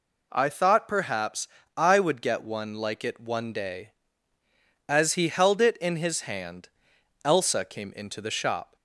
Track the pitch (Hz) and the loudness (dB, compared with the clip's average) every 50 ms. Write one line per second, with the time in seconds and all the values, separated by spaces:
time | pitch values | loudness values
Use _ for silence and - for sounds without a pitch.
0 | _ _ _ _ _ _ - 123 135 147 - - 185 185 208 220 214 - 208 196 | _ _ _ _ _ _ -2 -2 0 -2 0 2 4 4 4 4 2 0 -4 -2
1 | 170 139 127 110 107 107 - - - _ _ _ _ _ _ - 156 175 190 202 | -2 -2 -4 -4 -4 -4 -6 -8 -12 _ _ _ _ _ _ 2 4 6 6 6
2 | 196 160 143 120 - 127 113 - - 110 110 107 107 107 107 107 110 107 110 _ | 4 2 -2 -2 -2 -2 -2 -2 -4 -6 -8 -6 -6 -8 -8 -6 -4 -4 -4 _
3 | - 120 - - 117 113 117 113 117 117 104 107 101 95 90 92 98 107 _ _ | -6 -8 -8 -8 -6 -4 -4 -4 -4 -6 -6 -6 -6 -6 -6 -8 -12 _ _ _
4 | _ _ _ _ _ _ _ _ _ _ _ _ _ _ _ _ _ - 147 151 | _ _ _ _ _ _ _ _ _ _ _ _ _ _ _ _ _ 0 2 2
5 | 160 156 - 180 170 156 - - 185 196 202 190 233 233 220 - 170 175 175 156 | 2 2 2 0 0 0 4 4 4 4 6 4 4 2 2 0 -4 -4 -2 -2
6 | 165 170 160 - - - 104 98 90 87 87 90 - _ _ _ _ _ _ _ | -2 -4 -4 -4 -6 -6 -8 -6 -8 -10 -12 -14 -18 _ _ _ _ _ _ _
7 | _ _ _ _ - 139 160 185 180 - - 107 98 _ - 117 104 98 - 101 | _ _ _ _ 2 4 4 4 4 2 -2 -2 -4 _ -8 -10 -10 -10 -10 -10
8 | 104 98 - - 101 107 - - - 135 104 85 - _ _ _ | -12 -10 -10 -8 -8 -6 -6 -2 -2 -2 -2 -4 -8 _ _ _